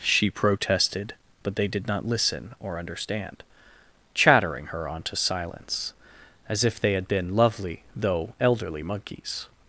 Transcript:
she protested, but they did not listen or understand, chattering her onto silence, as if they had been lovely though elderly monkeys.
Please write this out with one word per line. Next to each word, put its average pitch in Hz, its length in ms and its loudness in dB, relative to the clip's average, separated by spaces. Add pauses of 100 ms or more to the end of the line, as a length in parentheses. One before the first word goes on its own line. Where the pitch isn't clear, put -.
she - 280 2
protested, 98 840 2 (300)
but 101 120 -2
they 104 120 0
did 98 200 -2
not 101 180 -2
listen 107 440 -2 (100)
or 92 180 -6
understand, 87 680 -8 (680)
chattering 85 540 4
her 82 200 -6
onto 80 280 -6
silence, - 760 -4 (560)
as 110 140 0
if 117 160 2
they 104 140 4
had 92 160 -2
been 92 280 0
lovely 104 460 2 (140)
though 95 440 0
elderly 101 440 2
monkeys. - 680 -8 (220)